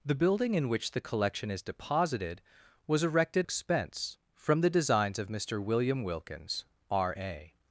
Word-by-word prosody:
The 145 0 0
building 205 +5 +4
in 155 -6 +2
which 115 -1 -1
the 125 - -3
collection 105 -1 -1
is 95 -2 -5
deposited 125 - -1 0.5
was 155 +1 +3
erected 165 +2 +3
expense, 175 - -2 0.2
from 150 +1 +2
the 175 0 +5
designs 110 - +3
of 105 - -4
Mister 110 0 -3
William 120 +5 +1
Wilkins, 85 -3 -5 0.2
R 95 -2 +1
A. 85 -5 -9
120 Hz, 155 wpm, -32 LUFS, 100-160 Hz, 0.5 s, the